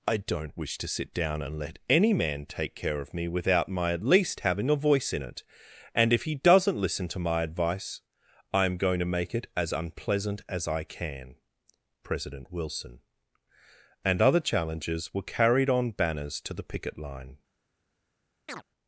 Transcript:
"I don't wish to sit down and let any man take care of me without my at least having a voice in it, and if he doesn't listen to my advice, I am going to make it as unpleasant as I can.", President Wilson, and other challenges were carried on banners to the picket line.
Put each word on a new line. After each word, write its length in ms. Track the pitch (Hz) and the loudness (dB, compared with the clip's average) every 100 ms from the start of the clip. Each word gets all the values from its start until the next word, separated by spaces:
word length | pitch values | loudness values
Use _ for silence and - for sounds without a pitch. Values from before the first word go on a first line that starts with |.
| - | 0
"I 100 | 113 | -2
don't 380 | - 80 78 85 | -2 -4 -4 -6
wish 200 | 76 - | -6 -6
to 80 | - | -6
sit 260 | - - | -6 -4
down 280 | - 80 76 | -2 -2 -2
and 180 | 71 76 | -4 -6
let 200 | 73 - - | -8 -10 2
any 240 | 151 220 | 4 6
man 320 | 175 80 71 | 4 2 -2
take 300 | 73 - 78 | -6 -4 -4
care 260 | - 80 73 | -2 -2 -2
of 120 | 71 | -4
me 140 | 85 85 | -4 -2
without 420 | 87 92 90 - | 0 2 2 2
my 240 | 92 87 | 0 0
at 100 | 85 | 0
least 380 | 110 190 180 - | 4 4 2 -2
having 280 | 95 90 123 | 0 0 0
a 60 | |
voice 380 | 147 147 139 - | 2 4 2 2
in 80 | 76 | -4
it, 220 | 64 - _ - - - - | -6 -12 _ -20 -20 -20 -6
and 180 | - 113 | 0 4
if 120 | 117 | 2
he 120 | 156 | 0
doesn't 460 | 147 175 185 196 131 | 2 8 8 6 0
listen 260 | 95 - 87 | 0 0 -4
to 100 | 92 | -2
my 240 | 87 82 | 0 2
advice, 580 | 82 85 85 95 - - _ _ _ _ _ | 0 0 0 0 -6 -14 _ _ _ _ _
I 120 | 98 | 2
am 120 | 92 90 | 2 2
going 220 | 92 92 | 2 2
to 60 | |
make 300 | 90 90 90 | 0 0 0
it 120 | 113 - | -4 -4
as 180 | - 82 | -4 -2
unpleasant 680 | 76 82 - - 101 101 101 - | -2 -4 -6 -2 -2 0 -6 -6
as 180 | 95 - | -6 -2
I 160 | 80 | -4
can.", 520 | 80 - 82 69 64 64 _ _ _ _ _ _ | -6 -8 -8 -8 -12 -18 _ _ _ _ _ _
President 500 | - 76 - 67 64 | -6 -4 -4 -10 -8
Wilson, 500 | 87 78 - 64 62 _ _ _ _ _ _ - - _ _ | -6 -6 -8 -12 -18 _ _ _ _ _ _ -20 -20 _ _
and 180 | 98 92 | -2 4
other 180 | 113 165 | 4 4
challenges 760 | - 98 82 80 - 82 - | 0 0 0 -4 -4 -4 -4
were 80 | 98 | -6
carried 480 | - - 117 131 135 | -6 2 4 4 2
on 220 | 127 123 | 2 0
banners 500 | 104 85 76 73 - | 0 0 0 -6 -8
to 120 | - | -8
the 80 | 85 | -8
picket 340 | - 78 - - | -6 -6 -6 -8
line. 400 | 73 67 65 67 _ _ _ _ _ _ _ _ _ _ - 220 - _ | -10 -8 -12 -18 _ _ _ _ _ _ _ _ _ _ -12 -12 -12 _